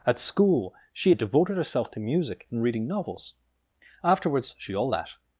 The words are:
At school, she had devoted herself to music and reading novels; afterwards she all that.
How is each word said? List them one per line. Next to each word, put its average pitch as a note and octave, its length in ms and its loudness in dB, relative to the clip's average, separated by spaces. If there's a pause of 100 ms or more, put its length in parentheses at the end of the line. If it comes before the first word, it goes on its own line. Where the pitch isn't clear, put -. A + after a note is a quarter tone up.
At A#2+ 140 2
school, D#3+ 560 2 (180)
she - 200 2
had F3+ 100 6
devoted E3 400 2
herself C3 340 -2
to - 80 -10
music A#2+ 520 -2
and A#2+ 100 -2
reading A2+ 260 0
novels; D#3 460 -6 (720)
afterwards D#3+ 540 2
she F#2+ 180 -8
all B2 140 0
that. E2 260 -4 (240)